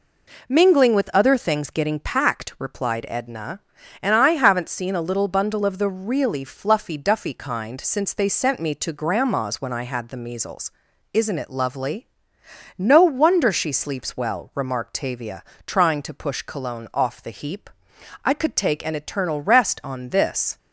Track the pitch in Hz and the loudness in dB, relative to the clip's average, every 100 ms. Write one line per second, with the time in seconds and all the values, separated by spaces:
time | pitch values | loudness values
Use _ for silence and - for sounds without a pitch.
0 | _ _ _ - - 277 370 285 254 208 | _ _ _ -20 2 6 8 8 6 4
1 | - 190 226 262 - 147 143 - 151 151 | 4 4 6 4 2 -2 -2 -2 0 -2
2 | - 262 285 - - - 135 - 123 117 | -2 0 0 0 -12 -8 -10 -4 -2 -2
3 | - 120 120 113 107 190 _ _ - - | -4 -8 -6 -10 -10 -10 _ _ -20 -6
4 | 190 220 269 330 247 185 165 - 185 190 | 0 4 4 6 4 4 -2 -6 -4 -2
5 | 165 190 202 196 208 208 202 190 202 190 | -2 -2 0 0 0 0 -2 0 -4 -4
6 | 190 269 262 151 135 - 202 214 - 147 | -4 0 0 -2 -8 -8 2 2 2 -4
7 | 165 220 160 - 143 117 110 131 - 208 | 0 0 -2 -8 -6 -6 -6 -8 -6 -4
8 | 202 - 202 - 254 269 160 143 - 147 | -4 -2 -2 0 -2 0 -4 -4 -6 -4
9 | 151 202 262 147 110 - 127 120 123 131 | -2 0 0 0 -2 -6 -6 -6 -4 -8
10 | 117 127 120 120 87 - - _ _ _ | -8 -10 -8 -8 -10 -10 -14 _ _ _
11 | _ 214 220 170 - 131 127 135 135 202 | _ -2 -2 -4 -6 -4 -4 -2 -6 -6
12 | _ _ _ _ - - - - 196 294 | _ _ _ _ -20 -20 -20 -4 6 8
13 | 359 254 311 370 254 175 156 131 147 131 | 8 4 4 4 2 0 -4 -4 -4 -6
14 | - - 117 95 71 - 131 127 110 - | -6 -4 -4 -4 -6 -6 -2 -4 -4 -6
15 | 135 123 110 95 - - - 202 170 147 | -6 -6 -8 -10 -14 -20 -4 2 2 2
16 | - 143 147 - - 147 127 117 113 135 | -6 -6 -6 -6 -8 -8 -6 -8 -6 0
17 | 127 - 120 - 147 196 - _ _ _ | 0 -2 -14 -8 -8 -8 -12 _ _ _
18 | - - - 294 302 - 185 151 - 156 | -20 -6 -4 -2 -2 -2 -2 -2 -4 -6
19 | - 208 180 151 156 247 - - 135 131 | -6 -4 -2 -2 4 4 4 -6 -8 -8
20 | 127 190 123 - - - _ | -2 0 0 -2 -8 -10 _